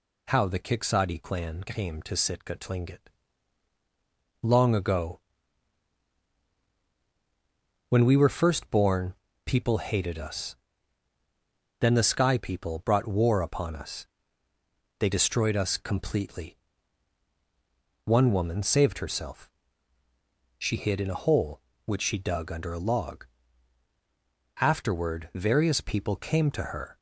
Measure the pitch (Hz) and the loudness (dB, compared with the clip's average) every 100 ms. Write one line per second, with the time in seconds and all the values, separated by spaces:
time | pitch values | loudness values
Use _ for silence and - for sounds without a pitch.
0 | _ _ - 131 98 92 - 117 - 104 | _ _ 0 0 2 -2 -2 -4 0 0
1 | 92 82 - 92 82 82 - - 92 78 | 0 -4 -6 -6 -4 -8 -8 -6 -6 -6
2 | - 92 - 90 - 85 - 92 87 85 | -6 -4 -4 -6 -8 -10 -6 -6 -6 -12
3 | _ _ _ _ _ _ _ _ _ _ | _ _ _ _ _ _ _ _ _ _
4 | _ _ _ _ 113 120 123 107 95 92 | _ _ _ _ 2 4 6 2 2 0
5 | 82 85 _ _ _ _ _ _ _ _ | -2 -10 _ _ _ _ _ _ _ _
6 | _ _ _ _ _ _ _ _ _ _ | _ _ _ _ _ _ _ _ _ _
7 | _ _ _ _ _ _ _ _ _ 120 | _ _ _ _ _ _ _ _ _ 6
8 | 120 139 143 - 170 160 - 107 101 92 | 8 8 6 6 2 2 0 4 4 2
9 | 92 - _ _ - 127 - 110 - 107 | -2 -10 _ _ -2 0 2 -2 0 -2
10 | 87 80 73 - - - _ _ _ _ | -2 -6 -10 -10 -12 -16 _ _ _ _
11 | _ _ _ _ _ _ _ _ 120 120 | _ _ _ _ _ _ _ _ 4 4
12 | 110 - 131 127 - 92 87 80 - 104 | 2 2 2 0 -2 -6 -6 -6 0 0
13 | - 101 117 104 82 - 85 78 - - | 2 2 2 2 -2 -6 -6 -8 -12 -14
14 | - _ _ _ _ _ _ _ _ _ | -16 _ _ _ _ _ _ _ _ _
15 | 101 95 - 123 110 101 95 - - 98 | 0 2 0 0 0 0 -2 -6 -4 -4
16 | - 107 98 - 78 _ _ _ _ _ | -2 -4 -4 -10 -14 _ _ _ _ _
17 | _ _ _ _ _ _ _ _ _ _ | _ _ _ _ _ _ _ _ _ _
18 | - 117 131 98 85 87 - 143 139 - | 2 4 6 2 0 -4 0 4 2 2
19 | - - 69 - - _ _ _ _ _ | -8 -6 -8 -12 -20 _ _ _ _ _
20 | _ _ _ _ _ _ - 117 107 98 | _ _ _ _ _ _ -4 -2 -2 -2
21 | 95 92 - 147 78 73 _ _ - 101 | -2 -2 2 2 0 -10 _ _ -6 -4
22 | - 104 98 87 90 82 85 85 95 117 | -2 -4 -4 -4 -6 -8 -6 -4 -2 -2
23 | 82 - - _ _ _ _ _ _ _ | -4 -12 -20 _ _ _ _ _ _ _
24 | _ _ _ _ _ - 135 156 - 85 | _ _ _ _ _ -2 -2 0 -2 -2
25 | 85 82 80 95 101 135 165 143 - 104 | -4 -6 -10 -4 0 2 2 -2 -2 -4
26 | - 98 - 160 151 - 90 73 69 - | -2 -6 -2 0 0 -2 -8 -8 -12 -14